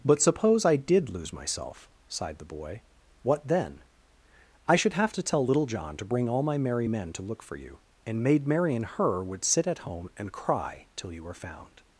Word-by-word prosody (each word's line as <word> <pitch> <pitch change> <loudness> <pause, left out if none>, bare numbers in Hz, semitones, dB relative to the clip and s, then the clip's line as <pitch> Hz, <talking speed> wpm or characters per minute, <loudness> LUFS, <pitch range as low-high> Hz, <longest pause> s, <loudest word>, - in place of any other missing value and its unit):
"But 150 0 +5
suppose 220 +7 +5
I 165 -3 +7
did 170 +6 +3
lose 85 -4 -9
myself," - - -7 0.2
sighed 75 -1 -7
the 75 - -16
boy; 75 -1 -12 0.4
"what 145 +3 +1
then?" 115 - -1 0.8
"I 165 - +8
should 215 +4 +3
have 215 +2 +2
to 185 - -3
tell 150 -7 +1
Little 135 +4 +3
John 80 - -7
to - - -8
bring 125 -1 -1
all 130 +3 0
my 150 -1 0
merry 120 -4 -1
men 110 -7 -4
to 95 - -8
look 110 +3 -9
for - - -12
you, 70 - -17 0.3
and 115 0 -4
Maid 140 +2 +4
Marian 150 -6 +1
her 95 -3 -1
would 95 0 -10
sit 165 +1 +4
at 175 -2 -2
home 85 +1 -11
and 100 -2 -9
cry - - -4
till 95 - -9
you 80 0 -13
were 90 +1 -11
found." - - -16
125 Hz, 210 wpm, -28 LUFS, 90-155 Hz, 0.8 s, I